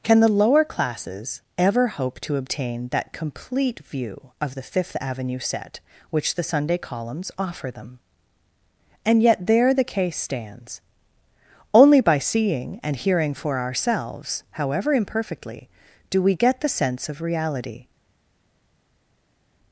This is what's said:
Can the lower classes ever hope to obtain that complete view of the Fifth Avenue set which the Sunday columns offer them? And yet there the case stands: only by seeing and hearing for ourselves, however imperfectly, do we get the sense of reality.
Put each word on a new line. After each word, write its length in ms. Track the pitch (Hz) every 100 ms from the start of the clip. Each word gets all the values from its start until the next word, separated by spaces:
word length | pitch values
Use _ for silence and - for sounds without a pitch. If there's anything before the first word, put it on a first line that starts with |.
Can 160 | - 220
the 120 | 220
lower 320 | 202 214 294
classes 760 | 302 - 131 117 - 95 120 - _ -
ever 280 | 185 220 247
hope 320 | - 127 -
to 140 | -
obtain 520 | 143 131 - 123 120 123
that 260 | 139 -
complete 680 | - 156 - - 254 269 - -
view 440 | 139 117 - 131 _
of 140 | 143
the 80 | 135
Fifth 340 | - 185 170 -
Avenue 380 | 135 131 127 127
set 420 | - 110 - - _ - _
which 240 | 156 -
the 100 | -
Sunday 360 | 156 151 147 175
columns 500 | - 120 117 143 180 -
offer 320 | 190 - 131
them? 300 | 117 110 127 _ _ _ _ _ _ _ _ _ _
And 160 | 220 226
yet 240 | 226 -
there 300 | 180 226 247
the 80 | 262
case 340 | - - 180 -
stands: 640 | - 127 107 104 117 - _ _ _ _ _ _ _ _ _
only 300 | 220 285 285
by 160 | 202 147
seeing 600 | - 226 214 131 135 190
and 140 | 151
hearing 400 | 135 196 180 151
for 240 | 139 151 131
ourselves, 840 | 123 127 - 202 117 - - - _
however 380 | - 139 147 247
imperfectly, 760 | 277 208 220 220 156 - 113 - _ _ _ _
do 100 | 190
we 140 | 185
get 280 | 185 240 254
the 80 | 294
sense 380 | - 135 127 -
of 140 | 147
reality. 640 | 165 165 160 135 120 113 - _ _ _ _ _ _ _ _ _ _ _ _ _ _ _ _ _ _